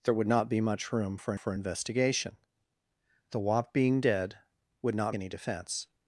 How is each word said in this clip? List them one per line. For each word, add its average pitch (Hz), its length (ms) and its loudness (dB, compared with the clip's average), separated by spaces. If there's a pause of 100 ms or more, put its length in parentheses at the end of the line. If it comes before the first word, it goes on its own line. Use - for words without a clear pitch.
There 123 100 4
would 110 140 2
not 113 220 4
be 110 120 2
much 110 300 -2
room 101 260 -2
for 101 180 -4
for 98 180 -4
investigation! 110 800 -2 (920)
The 117 100 -4
Wop, 107 320 2
being 131 300 4
dead, 98 360 0 (440)
would 113 140 0
not 107 200 0
any 98 140 -6
defense. 92 600 -8 (200)